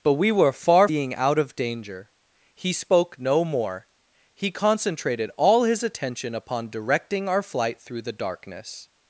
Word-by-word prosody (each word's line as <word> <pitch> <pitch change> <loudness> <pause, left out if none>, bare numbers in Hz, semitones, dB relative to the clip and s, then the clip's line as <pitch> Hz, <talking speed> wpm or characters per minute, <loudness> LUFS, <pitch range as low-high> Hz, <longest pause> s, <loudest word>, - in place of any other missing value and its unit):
But 145 - +5
we 190 +10 +3
were 195 -10 +5
far 175 +8 +6
being 145 -9 0
out 140 +4 +2
of 145 -3 -1
danger. 105 -5 -7 0.4
He 185 -1 -3
spoke 175 -3 +1
no 135 +6 +2
more. 95 - -4 0.5
He 200 0 -3
concentrated 200 - -1
all 225 +5 +6
his 230 -1 +1
attention 125 - -5
upon 115 0 -6
directing 145 - -2
our 195 +2 +1
flight 115 -12 -3
through 120 -2 -10
the - - -8
darkness. - - -10
145 Hz, 160 wpm, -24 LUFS, 120-195 Hz, 0.5 s, far